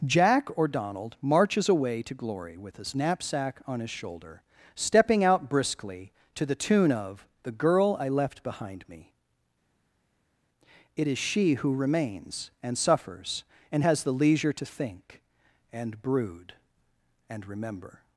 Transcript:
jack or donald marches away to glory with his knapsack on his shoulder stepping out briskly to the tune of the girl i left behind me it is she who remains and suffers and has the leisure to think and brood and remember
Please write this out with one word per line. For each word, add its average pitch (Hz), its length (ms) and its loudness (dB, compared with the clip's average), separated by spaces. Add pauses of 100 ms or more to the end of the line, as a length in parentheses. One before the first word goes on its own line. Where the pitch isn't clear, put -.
jack 180 540 4
or 160 100 2
donald 107 540 -6
marches 180 480 4
away 127 320 2
to - 140 -10
glory 98 420 -8
with 98 200 -16
his 107 180 -12
knapsack 139 720 -4
on 127 120 -6
his 113 120 -6
shoulder 85 500 -12 (320)
stepping 214 500 4
out 185 240 2
briskly 101 640 -4 (220)
to - 120 -4
the 139 100 -2
tune 196 360 4
of 101 360 -6 (160)
the 127 80 -8
girl 180 480 2
i 139 100 -2
left 139 320 -2
behind 98 480 -10
me 80 240 -20 (1800)
it 156 120 0
is 131 100 0
she 185 380 2
who 135 180 0
remains 135 760 -2 (100)
and 123 160 -4
suffers - 680 0 (280)
and 147 100 2
has 156 240 4
the 135 120 0
leisure 151 400 4
to - 100 -8
think - 580 -10 (520)
and 110 280 -8
brood 110 520 -2 (720)
and 107 180 -10
remember 101 540 -10 (160)